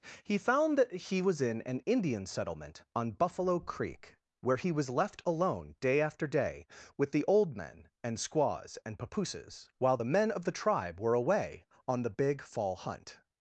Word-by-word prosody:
He 205 -2 +1
found 290 +6 +4
that 255 - +5
he 185 +1 -2
was 185 -6 +2
in 115 -3 0
an 125 +2 -5
Indian 150 - +1
settlement 80 -5 -7
on 115 -1 -1
Buffalo 180 - +1
Creek, - - -8 0.3
where 130 +1 +3
he 180 +6 -1
was 150 -4 -1
left 185 +10 0
alone 165 - 0
day 135 +2 +5
after 155 +1 0
day 150 - -1 0.3
with 140 0 0
the 150 -1 +2
old 195 -6 +6
men 85 -5 -13
and 115 -2 -4
squaws - - 0
and - - -9
papooses - - -6
while 130 0 +4
the 115 - -3
men 200 - +4
of 200 -4 -3
the 185 - 0
tribe 160 - 0
were 115 +2 +3
away 120 0 +1 0.2
on 125 -1 0
the 120 - -2
big 140 +6 0
fall 95 -1 -3
hunt. - - -10
140 Hz, 185 wpm, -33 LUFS, 115-185 Hz, 0.3 s, old